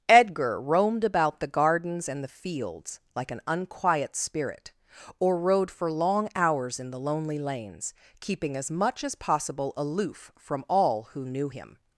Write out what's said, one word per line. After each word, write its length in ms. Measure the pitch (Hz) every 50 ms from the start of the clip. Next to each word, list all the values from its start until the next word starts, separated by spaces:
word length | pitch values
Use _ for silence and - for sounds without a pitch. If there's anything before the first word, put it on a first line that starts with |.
| _
Edgar 520 | - 220 240 240 208 160 - 135 120 104 90
roamed 420 | 127 139 160 180 202 214 226 226 220
about 360 | - 190 175 160 151 - _
the 80 | -
gardens 600 | 143 - 147 147 156 165 170 170 175 175 175 160 -
and 140 | 135 143 135
the 40 |
fields 720 | 131 - - - 185 170 139 113 92 80 80 - - - - _ _ _
like 160 | 123 127 -
an 100 | 120 - _
unquiet 680 | - 160 175 185 - - - - 180 165 147 135 - -
spirit, 580 | - - - - 156 143 113 - - _ - _ _ _ _ - - - - - _
or 180 | 185 185 180
rode 320 | 170 170 185 190 196 190 185
for 220 | - - 175 165
long 380 | 160 156 165 185 196 208 214 - -
hours 440 | 196 175 165 156 139 123 127 123 -
in 120 | 127 127
the 80 | 127 131
lonely 400 | 135 147 151 156 156 156 151 147
lanes, 540 | 143 139 139 123 110 101 87 80 - - - _ _ - _ _
keeping 380 | - - 196 - 170 147 135
as 140 | 135 139 -
much 320 | 156 170 196 240 - - -
as 120 | 277 -
possible 580 | _ - - 160 147 - - 139 131 139 139 -
aloof 540 | 139 147 143 151 190 214 156 - - - - _
from 280 | _ - - 151 135 131
all 360 | - 175 196 190 143 113 107 113 -
who 140 | - 139 131
knew 240 | 131 127 135 143
him. 320 | 139 131 127 69 57 - _ _ _ _